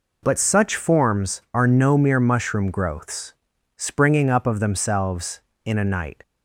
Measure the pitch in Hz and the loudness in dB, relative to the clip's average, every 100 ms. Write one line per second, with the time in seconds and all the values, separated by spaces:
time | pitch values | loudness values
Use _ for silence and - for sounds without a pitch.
0 | _ _ 135 131 - 196 214 - - 165 | _ _ -2 0 2 2 0 -2 0 2
1 | 123 101 95 - _ 117 123 127 135 143 | 2 0 -4 -8 _ 0 4 4 4 4
2 | 139 131 123 120 - 107 98 95 90 73 | 2 2 2 0 -2 -4 -2 -2 -4 -6
3 | - - - _ _ _ _ _ - - | -12 -14 -14 _ _ _ _ _ -8 0
4 | 143 151 135 127 123 107 107 95 - 101 | 2 4 2 0 0 -2 -2 -2 -2 -2
5 | 95 87 - - _ _ - 107 98 92 | -2 -4 -8 -14 _ _ -4 -2 0 -2
6 | 76 - _ _ | -6 -14 _ _